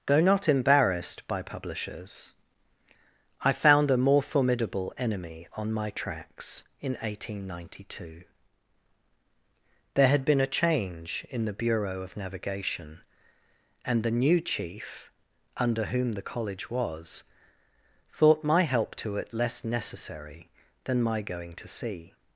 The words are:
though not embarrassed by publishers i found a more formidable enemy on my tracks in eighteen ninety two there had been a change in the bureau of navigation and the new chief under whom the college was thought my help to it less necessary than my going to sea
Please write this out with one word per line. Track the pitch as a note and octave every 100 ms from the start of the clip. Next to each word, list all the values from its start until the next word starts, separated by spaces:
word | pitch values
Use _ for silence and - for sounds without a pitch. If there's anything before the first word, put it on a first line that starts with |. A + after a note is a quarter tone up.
| -
though | D3
not | F3+ G3 -
embarrassed | C#3 B2+ C#3+ A2 F2 - - -
by | F#2+
publishers | - F2+ E2 E2 - D#2+ F#2 - - _ _ _ _ _ _ _ _ _ _ _
i | C#3
found | C3 D3+ D3 D3
a | B2
more | C3+ C#3+
formidable | - C#3+ B2+ A#2+ G#2+ G2 F#2 -
enemy | A#2+ G2+ F2 D#2+ E2+
on | - G#2+
my | A2 G#2+
tracks | - - D#2+ - - - - _ _
in | C#3 C3
eighteen | A2 G#2+ - G#2
ninety | G2 F2 E2 - G2
two | - E2+ E2 - _ _ _ _ _ _ _ _ _ _ _ _ _ _ _ _
there | - C3
had | C#3
been | C3 C#3
a | C3+
change | - E3+ D3+ F#2+ E2+ E2 - -
in | B2
the | A2
bureau | G2+ A#2 A2+ G2+ F#2+
of | F#2 G#2
navigation | F#2+ F2+ G2+ G2 - - D#2 D#2 _ _ _ _ _ _ _ _
and | - A#2
the | A2+
new | A#2+ C3+ F3
chief | E3+ - E2+ G#2 - - - _ _ _ _ -
under | A#2+ A2+
whom | F#2+ B2 B2+
the | G2+
college | - A#2+ G#2+ F#2+ -
was | B2 G#2 D#2+ E2+ - - _ _ _ _ _ _ _ _
thought | - D#3 D#3
my | D3 E3
help | D#3+ B2 G#2+
to | - A2 G2+
it | -
less | A2 A#2+ -
necessary | A2+ A#2+ - - - D#2 D2+ D#2 - _ _ _
than | - B2+
my | A#2 A2
going | G#2 F2 E2+
to | E2+ F#2+
sea | - A#2+ F#2 E2 _ _